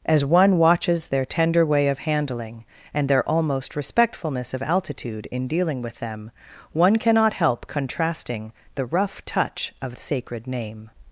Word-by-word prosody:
As 155 Hz, -3 st, +4 dB
one 180 Hz, +5 st, +6 dB
watches 170 Hz, 0 st, +3 dB
their 135 Hz, -1 st, 0 dB
tender 165 Hz, +3 st, +3 dB
way 145 Hz, -2 st, +2 dB
of 140 Hz, -1 st, 0 dB
handling, 125 Hz, -7 st, -3 dB, 0.3 s
and 145 Hz, -1 st, -1 dB
their 135 Hz, -1 st, +3 dB
almost 145 Hz, -5 st, 0 dB
respectfulness 145 Hz, -, 0 dB
of 130 Hz, 0 st, -4 dB
altitude 140 Hz, -, -3 dB
in 125 Hz, +1 st, -4 dB
dealing 155 Hz, -4 st, -1 dB
with 120 Hz, 0 st, -8 dB
them, 110 Hz, -1 st, -8 dB, 0.4 s
one 180 Hz, +6 st, +5 dB
cannot 225 Hz, -1 st, +4 dB
help 160 Hz, -9 st, 0 dB
contrasting 135 Hz, -6 st, -2 dB, 0.2 s
the 135 Hz, -2 st, -3 dB
rough 190 Hz, +9 st, -2 dB
touch -, -, -2 dB
of 125 Hz, -2 st, -7 dB
Sacred 125 Hz, -4 st, -3 dB
Name. 110 Hz, -3 st, -7 dB
145 Hz, 150 wpm, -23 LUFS, 125-165 Hz, 0.4 s, one